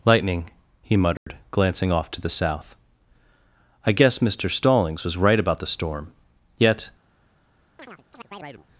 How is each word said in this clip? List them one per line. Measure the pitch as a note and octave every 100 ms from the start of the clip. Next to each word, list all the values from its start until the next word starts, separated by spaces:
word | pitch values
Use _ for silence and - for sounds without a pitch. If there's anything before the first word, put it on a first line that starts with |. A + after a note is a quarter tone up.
"Lightning," | A2+ A2+ F#2 E2+ E2+ _ _ _
he | - G#2
muttered, | F2+ E2 - - _
glancing | - F#2+ F2+ F#2
off | E2+ D#2
to | -
the | E2
south. | - E2+ D2+ - - _ _ _ _ _ _ _ _ _ _ -
"I |
guess | G#2 C3+ -
Mister | A2+ - F#2+
Stallings | - C3 B2+ E2 D#2
was | F2 F2
right | G2 A2
about | F2+ E2
the | -
storm." | - D#2+ D2+ D2+ _ _ _ _ _
Yet | A2+ G#2+ - _ _ _ _ _ _ _ _ _ B3+ F#3 _ C4 - G3+ D3+ A2 D2+